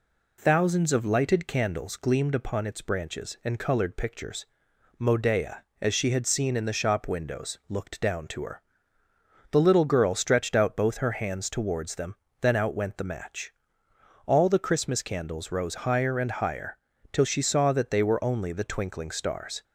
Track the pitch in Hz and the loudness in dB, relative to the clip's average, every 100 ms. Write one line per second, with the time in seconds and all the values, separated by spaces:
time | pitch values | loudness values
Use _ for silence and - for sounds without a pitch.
0 | _ _ _ _ - 156 180 175 165 131 | _ _ _ _ 2 4 4 2 2 2
1 | 104 113 139 180 - 131 107 80 65 - | 2 2 4 0 2 -2 -2 -4 -8 -4
2 | 127 131 143 135 - 113 107 - - 95 | 2 2 2 -2 -2 -4 -4 -8 -4 -4
3 | 82 - 60 - 120 117 - 123 95 - | -2 -10 -10 -8 -6 -4 0 0 0 -2
4 | 113 - - - - _ _ _ _ _ | -6 -6 -10 -12 -14 _ _ _ _ _
5 | 120 117 117 107 76 - _ _ 107 - | 2 4 4 2 -2 -10 _ _ -2 0
6 | 127 127 120 - 135 123 110 107 110 107 | 0 0 0 0 0 0 -2 0 0 0
7 | - 90 78 65 - - _ 98 - - | 0 -4 -4 -8 -10 -12 _ -6 -6 -2
8 | 107 85 78 - 73 - _ _ _ _ | -2 -2 -8 -8 -8 -10 _ _ _ _
9 | _ _ _ _ _ 151 165 185 151 135 | _ _ _ _ _ 4 6 6 4 4
10 | 98 92 - 123 - 113 107 - 107 - | 4 2 2 2 4 2 2 2 0 2
11 | 127 113 104 95 - - 104 82 80 - | -4 -2 -6 -6 -6 -4 -2 -4 -6 -8
12 | 85 - _ _ 123 117 107 82 101 - | -10 -12 _ _ 2 2 0 -2 -4 -4
13 | 92 80 - - - _ _ _ _ _ | -6 -6 -10 -12 -14 _ _ _ _ _
14 | _ _ - 139 180 185 - 160 - 127 | _ _ 2 4 6 2 2 0 0 -4
15 | - 92 80 80 - 92 87 - 127 123 | -2 -6 -4 -8 -4 -2 -2 -4 0 0
16 | 131 127 123 - 95 67 - - _ _ | 0 -2 -2 -2 -4 -4 -10 -14 _ _
17 | - - 135 - 135 147 143 139 120 104 | -4 2 2 2 0 2 4 2 2 2
18 | 107 110 123 120 90 87 107 - 95 - | 4 2 0 -2 -2 -4 -4 -4 -4 -6
19 | 80 - 92 50 - - _ | -8 -4 -4 -6 -8 -12 _